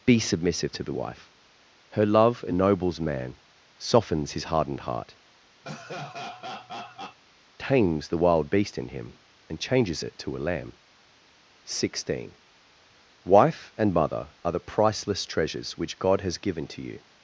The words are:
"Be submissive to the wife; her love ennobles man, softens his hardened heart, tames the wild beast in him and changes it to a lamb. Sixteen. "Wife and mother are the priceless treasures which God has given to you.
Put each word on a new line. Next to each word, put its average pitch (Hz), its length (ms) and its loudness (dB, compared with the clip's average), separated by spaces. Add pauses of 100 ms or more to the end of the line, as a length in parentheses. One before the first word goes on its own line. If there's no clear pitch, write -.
"Be 120 140 6
submissive 85 540 -2
to - 100 -10
the 67 120 -6
wife; 62 360 -10 (600)
her 107 160 2
love 110 420 4
ennobles 90 540 2
man, 65 340 -4 (420)
softens 82 540 0
his 78 140 -6
hardened 71 360 -2
heart, 60 360 -8 (2500)
tames 90 520 0
the 85 80 -2
wild 82 320 4
beast 101 280 0
in 64 120 -8
him 58 240 -12 (340)
and 80 100 -10
changes 107 460 0
it 60 160 -10
to - 180 -8
a 64 60 -8
lamb. 69 320 -6 (920)
Sixteen. 62 680 -6 (920)
"Wife 107 540 6
and 107 160 4
mother 71 360 0 (140)
are 87 80 0
the 82 80 -2
priceless - 680 0
treasures - 500 -4
which 82 220 -6
God 95 220 2
has 90 180 -6
given 80 300 -4
to - 120 -14
you. 57 220 -12 (200)